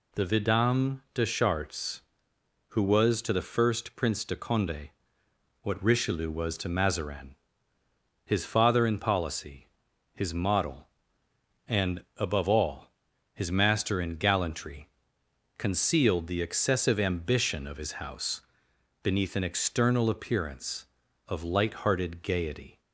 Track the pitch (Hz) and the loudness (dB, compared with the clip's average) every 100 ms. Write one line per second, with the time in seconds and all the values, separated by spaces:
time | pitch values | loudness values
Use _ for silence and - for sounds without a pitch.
0 | _ - 92 107 107 110 120 127 135 135 | _ -4 0 0 2 2 2 2 0 -4
1 | _ - 110 - 110 80 71 - - - | _ -2 -2 2 2 2 -4 -10 -10 -12
2 | _ _ _ _ _ _ _ 113 98 104 | _ _ _ _ _ _ _ 0 4 6
3 | 117 113 - 92 - - 117 113 - - | 6 2 0 -2 -2 2 2 2 -8 -2
4 | 120 101 - 87 - 117 90 76 76 _ | 0 0 -4 -8 -2 0 0 -4 -10 _
5 | _ _ _ _ _ _ 104 92 101 117 | _ _ _ _ _ _ -6 0 2 2
6 | - 82 82 80 82 78 90 90 98 85 | 2 -2 -4 -2 -4 -4 -4 0 0 0
7 | 73 69 67 - _ _ _ _ _ _ | -6 -10 -14 -20 _ _ _ _ _ _
8 | _ _ - 101 - 113 117 120 117 104 | _ _ -2 -2 2 4 6 4 2 0
9 | - 98 80 - 76 69 _ _ _ _ | 0 0 0 -6 -12 -16 _ _ _ _
10 | _ - 95 82 95 104 76 69 - _ | _ -6 -4 -2 0 0 0 -10 -20 _
11 | _ _ _ _ _ _ - 107 92 87 | _ _ _ _ _ _ -4 0 0 -2
12 | - - 98 98 90 110 82 67 - _ | -8 -6 -2 0 2 2 2 -4 -18 _
13 | _ _ _ - 87 95 104 107 - 95 | _ _ _ -6 -2 4 4 2 0 -2
14 | 85 82 101 98 85 82 78 71 - _ | -2 0 2 2 0 -6 -12 -14 -18 _
15 | _ _ _ _ _ - 104 90 - 165 | _ _ _ _ _ -4 -2 0 2 4
16 | 123 90 85 87 85 - - 131 - 104 | 4 4 0 -4 -2 -2 0 2 2 2
17 | 98 87 85 123 - 78 71 73 76 - | 2 0 0 0 0 -4 -8 -8 -10 -8
18 | 73 65 - - _ _ _ _ _ _ | -10 -8 -8 -8 _ _ _ _ _ _
19 | 101 98 95 98 90 - - - 120 123 | -2 0 0 -2 -4 -2 -2 2 2 4
20 | 113 107 - 110 78 67 - - - _ | 0 -2 -2 -2 -2 -8 -12 -12 -14 _
21 | _ _ - 90 85 95 107 107 107 92 | _ _ -8 -6 0 2 2 0 0 0
22 | 87 85 - 90 80 71 67 _ _ | -2 -4 -2 -2 -2 -6 -16 _ _